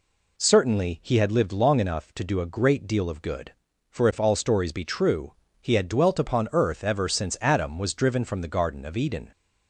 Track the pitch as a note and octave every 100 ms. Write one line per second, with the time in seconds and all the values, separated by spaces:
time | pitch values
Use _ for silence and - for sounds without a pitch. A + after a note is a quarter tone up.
0 | _ _ _ _ - G#3 B2+ G#2 F2+ E2+
1 | - A#2+ G2+ A2+ F#2+ F#2+ B2+ C#3 F#2+ D#2
2 | - - F#2 G2 E2+ G#2+ C3 C#3+ G2+ G#2+
3 | F2 D2+ E2+ C#2 C#2+ _ _ _ _ -
4 | A#2 - G#2+ G#2 - G#2 F2+ E2+ - -
5 | F#3 F2 C#2 _ _ _ - A2 F2+ A2+
6 | F3+ F3+ C#3+ A#2+ A2 E3 G2+ D#2 G2+ G2+
7 | F#2 - F#2 - B2 C#3+ D2 D#2+ G2 -
8 | C3 B2 A#2 G2 E2+ F#2 E2+ C#2+ C#2+ G2
9 | D3 F2+ A1+ _ _ _